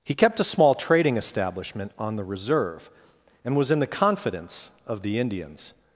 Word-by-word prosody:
He 145 - -4
kept 225 +6 +4
a - - +4
small 155 -9 +5
trading 160 -3 +3
establishment 100 0 -5
on 110 0 -5
the 105 - -5
reserve, 100 - -2 0.6
and 130 +3 -1
was 140 0 +2
in 155 - +4
the 135 - +1
confidence 195 - -2
of 110 -3 -7
the 105 +3 -3
Indians. 90 -11 -6
115 Hz, 170 wpm, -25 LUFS, 100-155 Hz, 0.6 s, small